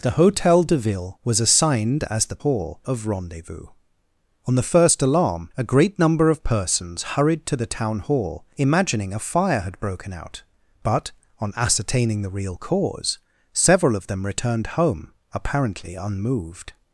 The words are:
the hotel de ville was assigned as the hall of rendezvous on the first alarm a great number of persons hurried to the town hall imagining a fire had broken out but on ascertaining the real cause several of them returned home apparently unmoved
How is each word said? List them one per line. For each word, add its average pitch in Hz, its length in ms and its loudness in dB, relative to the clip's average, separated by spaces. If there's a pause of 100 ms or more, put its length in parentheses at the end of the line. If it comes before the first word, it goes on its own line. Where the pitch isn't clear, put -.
the - 160 0
hotel 180 460 6
de 165 140 2
ville 95 460 -4
was 120 160 2
assigned 117 640 2
as 110 200 0
the - 160 -12
hall 104 440 -2
of 117 260 -4
rendezvous 87 600 -8 (800)
on 127 120 2
the 123 120 0
first 170 320 6
alarm 131 560 0
a 120 120 -4
great 165 280 4
number 160 320 4
of 151 140 0
persons 90 720 -2
hurried 156 320 0
to - 80 -2
the 117 120 -4
town 110 340 -4
hall 95 420 -2 (140)
imagining 135 560 0
a 107 80 -6
fire 175 400 0
had 90 180 -10
broken 95 340 -6
out - 300 -14 (400)
but 120 300 -2 (260)
on 104 160 -4
ascertaining 113 680 0
the 98 120 -6
real 98 220 -6
cause - 600 -4 (340)
several 165 420 4
of 98 120 -6
them 95 180 -4
returned 113 500 -2
home 120 380 -2 (200)
apparently 104 600 -4
unmoved 98 800 -6 (200)